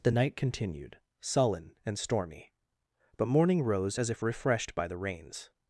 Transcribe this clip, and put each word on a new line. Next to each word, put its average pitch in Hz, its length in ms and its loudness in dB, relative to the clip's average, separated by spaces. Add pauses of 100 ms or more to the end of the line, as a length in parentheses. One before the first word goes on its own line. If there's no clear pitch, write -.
The 127 80 6
night 120 240 2
continued 95 640 -4 (220)
sullen 95 640 0
and 104 140 -4
stormy; 85 540 -4 (680)
but 110 100 0
morning 165 340 4
rose 98 380 0
as 117 120 0
if 113 140 -4
refreshed 113 520 0
by 85 140 -2
the 87 100 -6
rains. 87 520 -8 (200)